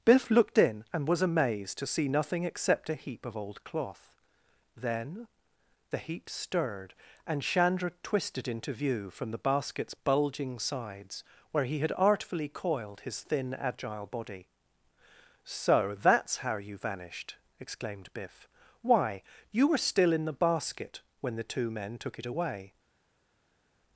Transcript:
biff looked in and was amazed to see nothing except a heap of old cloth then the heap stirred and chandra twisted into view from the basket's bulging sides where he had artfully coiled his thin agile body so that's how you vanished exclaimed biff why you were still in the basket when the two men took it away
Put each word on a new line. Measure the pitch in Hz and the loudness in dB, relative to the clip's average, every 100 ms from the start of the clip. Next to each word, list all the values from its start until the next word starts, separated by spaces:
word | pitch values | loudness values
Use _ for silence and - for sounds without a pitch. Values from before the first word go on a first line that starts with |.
biff | - 262 - | 10 8 8
looked | 226 - - | 4 6 6
in | 151 107 - | 4 2 -6
and | 170 143 | -2 0
was | 170 | 2
amazed | 180 165 127 104 98 - | 2 4 2 0 -6 -8
to | 135 | -4
see | - 143 | -2 2
nothing | 143 147 175 | 0 0 -4
except | 175 - - 170 - | -4 -4 0 0 0
a | |
heap | 151 - 117 | -6 -6 -8
of | 123 107 | -8 -6
old | 101 101 | -8 -10
cloth | - 160 113 92 _ _ _ _ _ _ _ | -8 -6 -6 -8 _ _ _ _ _ _ _
then | - 120 117 123 190 240 _ _ _ _ _ _ | -6 -2 -2 -4 -10 -14 _ _ _ _ _ _
the | 131 | -8
heap | - 170 - | -6 -10 -10
stirred | - - 180 131 101 95 - - - - | -12 -4 -2 -2 -6 -12 -18 -20 -16 -4
and | 147 | -4
chandra | - 185 175 185 180 _ | 0 4 4 4 -2 _
twisted | - 202 - - - | -2 -2 0 -4 -4
into | 117 - | -4 -6
view | 117 143 117 98 | -4 -2 -2 -4
from | - 117 | -6 -6
the | 113 | -2
basket's | 135 139 - - 120 | 0 0 -2 -8 -8
bulging | - - 139 147 - 135 123 | -4 2 2 2 -2 -6 -4
sides | - 135 110 98 98 - - - _ | -6 -6 -8 -10 -12 -14 -16 -20 _
where | 151 | -2
he | 127 151 | 0 -2
had | 156 - | -2 2
artfully | 196 202 - 170 147 | 4 4 -2 -6 -6
coiled | - 180 139 107 101 | -4 -2 -2 -4 -10
his | 127 - | -10 -10
thin | - 143 127 | -2 -2 -2
agile | 127 131 - 120 107 104 | -4 -4 -4 -8 -8 -8
body | 120 113 95 - _ _ _ _ _ _ - - _ | -8 -8 -12 -16 _ _ _ _ _ _ -20 -20 _
so | - - - 135 98 101 | -14 -4 4 4 4 4
that's | 160 233 - - | 4 4 2 -6
how | 127 107 | -4 -4
you | 101 101 | -6 -6
vanished | 113 98 87 - - - _ _ | -6 -6 -10 -12 -14 -16 _ _
exclaimed | - - 113 101 95 | -14 -10 -8 -10 -12
biff | - 95 - - _ - _ | -10 -10 -12 -20 _ -20 _
why | 233 220 117 98 - - _ | 4 4 4 -4 -12 -20 _
you | 214 285 | 2 4
were | 302 | 4
still | - - 175 | 2 4 6
in | 160 | 4
the | 156 | 0
basket | 135 170 165 - - - - _ _ | 2 2 2 -2 -8 -12 -12 _ _
when | 131 | -4
the | 113 | -4
two | 110 - 120 | -4 -2 -2
men | 110 101 117 | -4 -6 -6
took | 131 - | -8 -8
it | |
away | 123 135 170 101 98 _ _ _ _ _ _ _ _ _ _ _ _ | -6 -4 -4 -6 -12 _ _ _ _ _ _ _ _ _ _ _ _